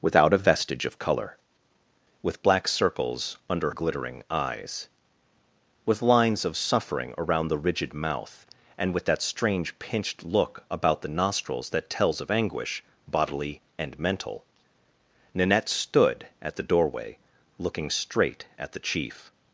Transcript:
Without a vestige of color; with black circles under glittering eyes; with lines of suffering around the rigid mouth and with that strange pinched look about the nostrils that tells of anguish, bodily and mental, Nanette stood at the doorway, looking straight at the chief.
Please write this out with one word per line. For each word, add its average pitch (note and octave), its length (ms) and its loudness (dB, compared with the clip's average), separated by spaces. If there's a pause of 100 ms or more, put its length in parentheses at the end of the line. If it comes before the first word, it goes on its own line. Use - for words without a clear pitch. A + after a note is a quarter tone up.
Without E2 320 6
a G2+ 40 4
vestige E2 480 2
of - 120 -6
color; - 400 -4 (840)
with - 180 -4
black F#2+ 260 4
circles - 720 -2 (100)
under D#2+ 240 0
glittering C#2 640 -4
eyes; C2+ 580 -6 (960)
with A2 160 2
lines A#2 460 4
of D#2+ 100 -4
suffering C2 640 -2
around D#2+ 300 0
the D#2 100 0
rigid E2 340 -2
mouth D2 540 -6 (320)
and F2+ 160 -2
with F2 100 -2
that D#2+ 160 2
strange F#2+ 580 -2
pinched - 440 -6
look F2+ 480 0
about E2 320 0
the D2+ 60 -8
nostrils D#2 600 -2
that - 220 -4
tells E2 320 2
of - 80 -8
anguish, G2 520 -2 (240)
bodily D2 540 -2 (160)
and C#2+ 220 -8
mental, D#2+ 480 -4 (880)
Nanette F#2+ 340 2
stood - 600 2 (120)
at - 160 -8
the - 60 -8
doorway, C2+ 560 0 (400)
looking E2+ 320 -4
straight - 560 -2 (120)
at - 140 -10
the - 80 -10
chief. - 540 -6 (180)